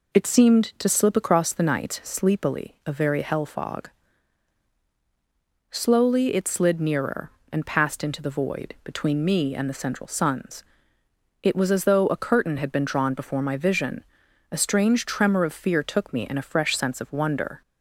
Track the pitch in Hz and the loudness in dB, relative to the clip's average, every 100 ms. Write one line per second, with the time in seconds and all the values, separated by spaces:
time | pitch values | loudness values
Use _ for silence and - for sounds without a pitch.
0 | _ 196 - - 240 226 214 _ 196 - | _ 0 4 6 8 6 2 _ -2 2
1 | 208 220 - 170 165 - 165 113 - - | 2 2 2 2 2 -2 0 0 -4 -10
2 | - - 190 202 143 131 - _ - 143 | -10 -2 0 0 -2 -4 -10 _ -10 -2
3 | 151 147 - 156 151 - - - - _ | -2 -2 -2 -4 -4 -8 -8 -10 -12 _
4 | _ _ _ _ _ _ _ _ _ _ | _ _ _ _ _ _ _ _ _ _
5 | _ _ _ _ _ _ _ - - 233 | _ _ _ _ _ _ _ -4 2 4
6 | 247 254 254 190 - - 175 170 156 143 | 4 2 0 -2 -4 0 0 2 0 -2
7 | 135 - - _ _ 160 151 - 151 - | -4 -8 -12 _ _ -8 0 2 2 0
8 | 151 143 143 139 135 - - - - - | -6 -6 -6 -4 -4 -6 -10 -14 -12 -4
9 | 156 147 165 196 139 135 139 135 135 127 | -2 0 2 0 0 -2 -6 -4 -6 -6
10 | - - 160 131 - - _ _ _ _ | -8 0 0 0 -8 -18 _ _ _ _
11 | _ _ _ _ 196 - 190 196 202 196 | _ _ _ _ 0 2 0 2 4 4
12 | 190 170 - 233 170 143 139 143 139 139 | 2 -2 2 0 2 -4 -4 -2 -2 0
13 | 135 131 - 135 139 139 180 190 135 - | 0 -2 -4 -4 -2 0 0 0 -4 -8
14 | _ _ _ _ _ 160 - 202 208 240 | _ _ _ _ _ -4 0 2 4 2
15 | - - 202 196 160 - 190 165 147 - | 0 2 4 4 0 -2 0 0 0 -2
16 | - 123 104 139 - - 151 - 131 127 | -2 -6 -4 -6 -2 -2 0 -2 -4 -6
17 | - 139 156 143 80 - _ _ | -8 -4 -2 -2 -4 -8 _ _